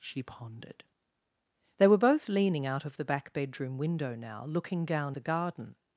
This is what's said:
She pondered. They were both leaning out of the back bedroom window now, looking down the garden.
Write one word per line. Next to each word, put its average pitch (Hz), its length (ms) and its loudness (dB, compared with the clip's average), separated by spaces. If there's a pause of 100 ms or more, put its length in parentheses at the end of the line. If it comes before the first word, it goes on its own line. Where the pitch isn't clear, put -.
She - 200 -8
pondered. - 600 -16 (920)
They 196 100 8
were 208 100 10
both 262 320 4
leaning 196 360 2
out 135 200 -2
of 143 120 -8
the 147 80 -6
back 139 280 -4
bedroom 131 440 -4
window 147 380 -2
now, 113 320 -12
looking 170 380 -4
down 147 320 -2
the 139 100 -8
garden. 165 560 -4 (200)